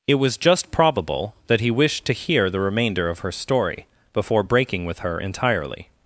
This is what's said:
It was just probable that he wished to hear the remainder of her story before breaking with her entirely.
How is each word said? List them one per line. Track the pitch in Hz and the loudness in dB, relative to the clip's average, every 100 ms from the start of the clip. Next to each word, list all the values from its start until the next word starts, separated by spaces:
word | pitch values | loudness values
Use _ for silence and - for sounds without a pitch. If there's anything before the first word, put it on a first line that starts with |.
| - | 2
It | |
was | 143 135 117 | 2 2 2
just | 170 180 - | 2 2 0
probable | - 160 120 76 69 104 _ - | 2 2 2 -2 -4 -4 _ 0
that | 113 | 0
he | 117 | 2
wished | 117 147 - | 2 0 0
to | - | -4
hear | 123 - 156 95 | -4 0 0 2
the | 95 | 0
remainder | 98 104 117 92 85 | 0 0 0 0 -2
of | 85 | -4
her | 95 | -8
story | - - 131 92 - - _ _ | -8 -2 0 0 -6 -16 _ _
before | 110 - 110 | -4 0 0
breaking | 95 120 127 92 87 | 4 2 2 -4 -6
with | 85 | -6
her | 87 85 | -6 -4
entirely. | 95 95 123 101 69 53 - _ | -6 -2 -2 0 -4 -10 -16 _